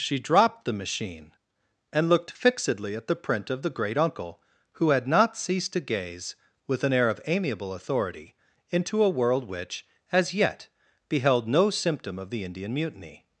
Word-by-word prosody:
She 140 - 0
dropped 210 - +4
the 120 - -1
machine, 90 -5 -6 0.6
and 155 +2 +2
looked 170 0 +3
fixedly 110 - +1
at 115 - -9
the 170 - 0
print 120 -10 -3
of 130 0 -4
the 175 - -1
great 110 -3 -2
uncle 150 - -2 0.3
who 165 - +1
had 130 -3 +3
not 220 +9 +5
ceased 185 -2 -2
to 180 - +1
gaze, 90 - -5 0.3
with 130 -1 -2
an 140 - +3
air 125 -2 +4
of 110 - -2
amiable 140 - -1
authority, 95 -1 -4 0.4
into 180 +5 +2
a 205 - +5
world 125 -3 +1
which, 95 -3 -8 0.3
as 180 0 +3
yet, 205 +1 0 0.4
beheld 130 -6 +2
no 170 - +5
symptom 170 - -2
of 95 0 -10
the 115 -4 -4
Indian 95 +4 -8
Mutiny. 155 +3 -6
135 Hz, 175 wpm, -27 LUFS, 105-175 Hz, 0.6 s, not